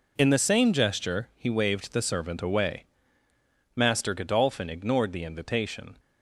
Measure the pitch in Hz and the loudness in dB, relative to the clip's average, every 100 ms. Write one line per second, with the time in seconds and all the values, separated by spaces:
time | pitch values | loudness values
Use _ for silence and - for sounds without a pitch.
0 | _ - 139 135 - 214 247 151 107 - | _ 2 4 4 4 4 4 4 0 0
1 | 90 90 113 _ 123 110 104 98 - 120 | -4 -4 -6 _ -2 0 0 0 -2 -4
2 | - 92 82 85 90 104 95 - _ _ | -2 -4 -4 -4 0 0 0 -4 _ _
3 | _ _ _ _ _ _ _ - 120 113 | _ _ _ _ _ _ _ 2 2 2
4 | - 95 87 107 131 - 87 82 104 131 | -2 -6 0 2 2 0 -8 -6 -2 0
5 | 107 87 82 80 82 117 107 - - - | 0 -4 -8 -10 -4 -4 -4 -10 -16 -20
6 | _ _ | _ _